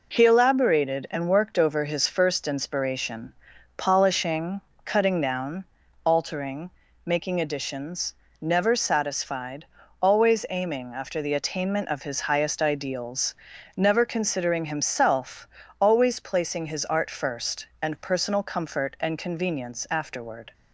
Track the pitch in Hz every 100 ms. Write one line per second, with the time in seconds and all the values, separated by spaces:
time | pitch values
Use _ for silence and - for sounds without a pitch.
0 | _ - 233 233 254 269 240 156 135 135
1 | 135 165 170 196 214 - 160 151 147 147
2 | - - 180 180 - 139 - 139 135 131
3 | - 113 123 - - - _ - - 185
4 | 190 185 170 160 165 196 _ _ - 214
5 | 190 180 135 127 135 180 185 _ _ _
6 | 165 165 160 151 139 139 180 _ _ _
7 | - 170 190 180 156 147 - 139 147 175
8 | - _ _ _ 156 175 202 233 - 156
9 | 143 143 - 135 127 139 - _ - _
10 | 185 214 226 226 - 180 180 139 123 123
11 | 135 160 143 143 - 185 190 202 - 143
12 | 147 139 - 147 147 - 156 147 139 127
13 | 120 127 - - - - - - 196 208
14 | 240 226 214 190 175 170 156 147 - -
15 | 254 135 127 - - - - - 202 226
16 | 247 226 - 185 165 170 156 151 147 160
17 | - - 139 117 - - - _ 156 -
18 | - 180 - 202 202 180 160 147 135 -
19 | 160 160 175 165 180 151 123 120 - 160
20 | 151 127 117 113 110 _ _